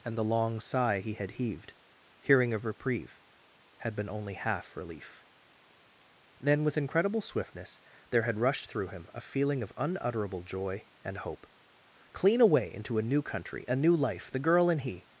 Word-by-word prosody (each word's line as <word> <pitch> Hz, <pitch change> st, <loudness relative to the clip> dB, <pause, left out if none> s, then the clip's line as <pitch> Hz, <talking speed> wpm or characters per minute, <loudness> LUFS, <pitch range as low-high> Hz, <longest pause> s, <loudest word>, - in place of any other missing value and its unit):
And 115 Hz, -2 st, -5 dB
the 110 Hz, -, +1 dB
long 115 Hz, 0 st, +1 dB
sigh 120 Hz, -3 st, +2 dB
he 110 Hz, +2 st, -5 dB
had 100 Hz, -3 st, -6 dB
heaved, 120 Hz, -5 st, -5 dB, 0.5 s
hearing 125 Hz, -4 st, +5 dB
of 110 Hz, +1 st, -3 dB
reprieve, 120 Hz, +2 st, -4 dB, 0.6 s
had 115 Hz, -2 st, -4 dB
been 105 Hz, 0 st, -4 dB
only 105 Hz, -2 st, -6 dB
half 90 Hz, -, -3 dB
relief. -, -, -12 dB, 1.1 s
Then, 145 Hz, +2 st, +3 dB
with 150 Hz, 0 st, +1 dB
incredible 165 Hz, +9 st, +1 dB
swiftness -, -, -6 dB, 0.3 s
there 115 Hz, -1 st, +4 dB
had 115 Hz, -2 st, -1 dB
rushed 130 Hz, +4 st, +1 dB
through 95 Hz, -, -3 dB
him 90 Hz, -3 st, -12 dB
a 120 Hz, -, -9 dB
feeling 140 Hz, +1 st, 0 dB
of 105 Hz, -, -7 dB
unutterable 110 Hz, -, -2 dB
joy 95 Hz, +3 st, -6 dB, 0.2 s
and -, -, -6 dB
hope. -, -, -8 dB, 0.7 s
Clean 215 Hz, +6 st, +5 dB
away 225 Hz, -, +6 dB
into 110 Hz, +2 st, -4 dB
a 110 Hz, -, +2 dB
new 140 Hz, +6 st, +2 dB
country, -, -, -7 dB
a 125 Hz, -, +1 dB
new 160 Hz, +6 st, +6 dB
life! 140 Hz, -8 st, -2 dB
The 130 Hz, -, -2 dB
girl 170 Hz, +4 st, +5 dB
and 165 Hz, -4 st, +2 dB
he! 95 Hz, -9 st, -7 dB
120 Hz, 175 wpm, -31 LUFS, 105-145 Hz, 1.1 s, away